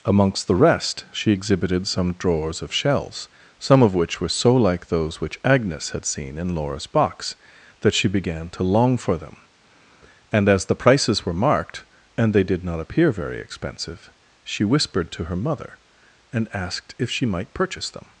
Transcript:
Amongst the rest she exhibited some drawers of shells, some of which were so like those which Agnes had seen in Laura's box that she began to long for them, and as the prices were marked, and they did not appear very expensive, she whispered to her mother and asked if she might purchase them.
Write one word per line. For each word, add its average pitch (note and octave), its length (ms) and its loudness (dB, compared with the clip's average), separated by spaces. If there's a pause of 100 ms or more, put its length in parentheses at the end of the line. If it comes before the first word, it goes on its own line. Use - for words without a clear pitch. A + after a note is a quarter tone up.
Amongst G2+ 440 4
the F#2+ 80 4
rest A2+ 560 2
she - 200 -2
exhibited F#2+ 540 0
some F2+ 300 -2
drawers E2 480 -2
of D2+ 100 -10
shells, - 560 -2 (300)
some C3+ 240 6
of G2+ 100 4
which E2+ 260 0
were E2+ 160 -2
so B2 200 4
like F#2 320 2
those E2 340 -2
which - 220 -8
Agnes A2+ 480 0
had - 140 -8
seen C#2+ 340 -8
in F2+ 160 -4
Laura's D2 320 -6
box - 480 -2 (460)
that G#2+ 120 4
she - 140 0
began F2 440 -4
to - 120 -4
long A#2 340 4
for G2+ 180 -2
them, - 320 -14 (840)
and G2+ 180 4
as G2 160 4
the - 160 -2
prices B2+ 420 4
were F2 220 -2
marked, A2+ 400 -2 (320)
and A2+ 160 2
they G2+ 100 6
did F#2 200 -2
not E2+ 160 -6
appear D#3 320 0
very C#2+ 260 -6
expensive, - 760 -12 (320)
she - 200 -4
whispered G2+ 480 0
to - 140 -8
her F2+ 100 -6
mother B2+ 440 -8 (540)
and A2+ 180 -2
asked - 460 -8
if A#2+ 140 -4
she - 160 -2
might F#2+ 260 -4
purchase - 380 -6
them. - 160 -18 (120)